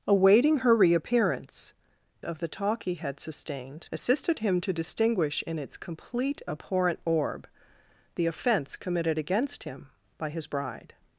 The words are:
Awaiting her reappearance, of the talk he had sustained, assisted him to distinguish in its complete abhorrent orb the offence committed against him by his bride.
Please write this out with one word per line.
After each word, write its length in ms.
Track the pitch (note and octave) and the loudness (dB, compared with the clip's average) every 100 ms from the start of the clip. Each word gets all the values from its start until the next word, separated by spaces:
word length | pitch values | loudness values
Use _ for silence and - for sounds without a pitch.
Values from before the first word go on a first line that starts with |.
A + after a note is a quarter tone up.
| - | 4
Awaiting 500 | G3+ F#3+ G#3+ C#4+ D4+ | 6 8 8 6 2
her 180 | B3 | 4
reappearance, 960 | A#3 F3 E3+ - A#3+ G3 C3+ C3+ - - _ _ _ _ _ | 6 6 4 2 2 2 0 -6 -8 -8 _ _ _ _ _
of 160 | - D#3 | -8 -4
the 80 | E3 | -6
talk 360 | - G3+ A3+ | -2 -2 -2
he 120 | - | -4
had 240 | E3 D3+ C#3 | -4 -4 -6
sustained, 680 | - D3 - C#3 C3 D3+ - | -8 -6 -6 -6 -8 -14 -8
assisted 480 | - - - - D#4+ | -4 0 0 0 0
him 220 | G#3+ F3+ | 2 0
to 120 | F3+ | 0
distinguish 720 | E3 E3 - A3+ G#3+ D3+ - - | -4 -4 0 0 2 0 -2 -4
in 120 | D#3+ | -6
its 180 | C#3 - | -6 -10
complete 640 | - D#3+ - A#3+ C4+ C#4+ - | -10 -10 -6 -4 -4 -4 -8
abhorrent 520 | D3+ - F#3 F3+ - | -8 -2 0 0 0
orb 420 | - D#3+ B2+ C#3 - _ _ _ _ _ _ | 0 0 0 -4 -14 _ _ _ _ _ _
the 120 | - E3 | -2 -2
offence 500 | D#3+ B3+ G3 C#3 - | 0 0 0 -2 -6
committed 420 | F#3+ F3 D#3+ D#3 | -2 0 0 -2
against 460 | D3+ G3 C#4 - | 0 0 0 -4
him 240 | D#3+ C3+ C#3+ _ _ _ | -8 -10 -16 _ _ _
by 120 | D#3 | -6
his 180 | D#3+ - | -6 -4
bride. 460 | C#3 C#3 - - - _ | -4 -4 -8 -16 -20 _